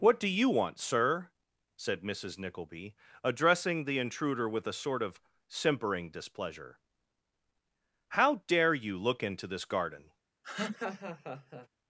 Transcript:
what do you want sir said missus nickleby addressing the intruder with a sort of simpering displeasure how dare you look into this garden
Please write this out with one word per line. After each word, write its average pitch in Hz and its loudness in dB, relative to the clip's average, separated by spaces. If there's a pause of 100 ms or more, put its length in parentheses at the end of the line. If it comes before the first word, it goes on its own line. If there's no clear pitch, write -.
what 233 6
do 208 0
you 202 4
want 107 2
sir 139 2 (480)
said 92 -2
missus 95 -6
nickleby 87 -10 (280)
addressing 165 2
the 135 -2
intruder 123 -2
with 110 -2
a 104 -4
sort 127 -4
of 95 -6 (260)
simpering 104 0
displeasure 78 -10 (1300)
how 254 4
dare 165 6
you 110 -2
look 117 2
into 101 -4
this 92 -6
garden 78 -2 (1800)